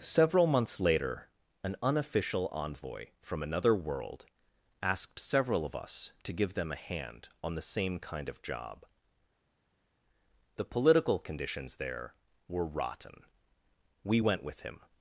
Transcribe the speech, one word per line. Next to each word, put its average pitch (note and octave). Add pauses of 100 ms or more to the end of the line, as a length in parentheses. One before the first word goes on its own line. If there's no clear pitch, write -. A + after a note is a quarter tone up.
Several E3
months C3
later C#2+ (360)
an F#2+
unofficial A#2
envoy C#2 (140)
from D#2
another F2+
world C#2+ (560)
asked -
several B2
of D2+
us - (120)
to F#2
give F2+
them E2
a D2
hand A#1+ (140)
on E2+
the D#2+
same F#2
kind D2
of B1+
job. A#1 (1700)
The G2+
political C3
conditions C#2
there B1 (340)
were F2
rotten. C#2 (840)
We A2
went G#2+
with -
him. - (200)